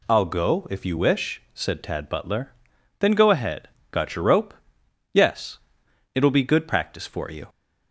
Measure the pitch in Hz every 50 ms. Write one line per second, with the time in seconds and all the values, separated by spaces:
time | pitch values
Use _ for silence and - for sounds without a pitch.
0 | _ - - - 98 82 82 87 85 98 156 196 - - 95 - - 90 85 80
1 | 90 127 196 - - - - - _ _ _ - - - 87 76 - - 82 76
2 | 73 - 80 78 78 82 101 113 135 - _ _ _ _ _ _ _ _ _ _
3 | - 208 214 202 214 214 190 139 120 90 76 - - _ _ _ _ _ - 85
4 | 78 - - 92 85 107 147 208 220 - - _ _ _ _ _ _ _ _ _
5 | _ _ _ 190 185 - - - - - - _ _ _ _ _ _ _ _ _
6 | _ _ _ 135 135 143 127 139 127 - 151 160 160 - - 85 78 - - -
7 | - - - 90 - - 78 76 - - _ _ _ _ _ _ _ _